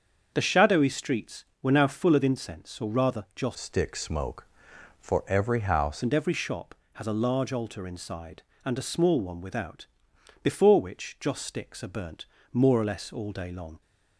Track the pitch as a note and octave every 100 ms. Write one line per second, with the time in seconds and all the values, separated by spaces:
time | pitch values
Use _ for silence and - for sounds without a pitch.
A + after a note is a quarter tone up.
0 | _ _ _ - - - G3+ F3+ C#3 -
1 | - A#2 - - _ _ C3 C#3+ C#3+ -
2 | F3+ D3 C3+ C3 - E2 - - A2 B2
3 | C3 A#2+ F#2+ - B2+ - - F#2+ D#2+ -
4 | - D#2 B1+ - _ _ - - - _
5 | - F#2+ - G2 G#2 A#2+ G2 D#2+ D2+ -
6 | B2 D3 D3+ D#3+ - F#2+ - - _ -
7 | A2 G#2+ A#2+ C3 B2+ B2+ A2+ - F#2 F2
8 | - E2+ E2 F2+ _ _ C3+ B2 - -
9 | F3 D3+ F#2 F2 F#2+ A#2+ E2 - - _
10 | _ _ - _ C#3+ - G3 G3 F#2 -
11 | - - D3 B2+ - - - - G#2 A2
12 | E2+ D#2 - _ _ A#2+ C3+ A#2+ G#2 G2
13 | - C3 G#2 G2 F2+ F2+ E2 D#2+ _ _
14 | _